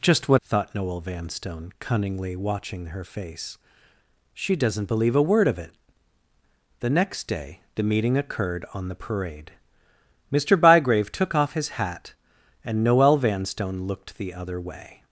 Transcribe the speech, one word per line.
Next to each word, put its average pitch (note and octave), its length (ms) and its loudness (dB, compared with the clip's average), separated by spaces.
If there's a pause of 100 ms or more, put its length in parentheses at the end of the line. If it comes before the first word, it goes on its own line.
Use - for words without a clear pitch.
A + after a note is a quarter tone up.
"Just - 260 2
what!" C3+ 180 6
thought - 300 -2
Noel F#2 260 -4
Vanstone, E2+ 800 -8
cunningly F#2+ 560 -2
watching G2 500 -6
her F2 160 -8
face; - 560 -12 (760)
"she - 220 -2
doesn't G#2+ 340 0
believe A#2 280 2
a D3 60 6
word F#3+ 260 4
of F2 100 -2
it!" E2 140 -12 (1040)
The A#2+ 120 -2
next F3+ 360 0
day D2+ 360 -8 (120)
the A2 80 -2
meeting G#2+ 340 2
occurred F2+ 560 -4
on F#2+ 140 -6
the F2+ 80 -6
Parade. E2+ 580 -8 (760)
Mister D3+ 260 4
Bygrave D3 540 6
took - 240 -2
off D3 200 0
his D3+ 160 -4
hat, - 440 -6 (500)
and A2 200 0
Noel C3 320 6
Vanstone F#2+ 640 -2
looked F#2+ 340 -8
the F#2 160 -8
other F2+ 280 -8
way. E2 400 -14 (100)